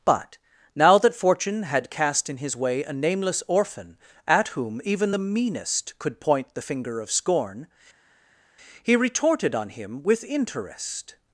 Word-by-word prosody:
But, - - +1 0.4
now 190 - +9
that 235 +2 +4
fortune 200 +1 +1
had 140 -8 -2
cast 150 -1 +1
in 145 - -7
his 140 -1 -4
way 130 +2 -1
a 150 - -9
nameless 180 +6 -1
orphan, 175 - -1 0.3
at - - +5
whom 115 -3 -6
even 205 0 0
the 200 - 0
meanest 215 +5 -2
could - - -6
point 140 -4 0
the - - -8
finger 125 -6 -6
of 110 - -11
scorn, 155 - 0 1.1
he 235 +1 +5
retorted 285 +6 +1
on 105 -3 -4
him 115 +5 -12
with 225 +2 +2
interest. 280 -5 -6
165 Hz, 155 wpm, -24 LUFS, 130-205 Hz, 1.1 s, now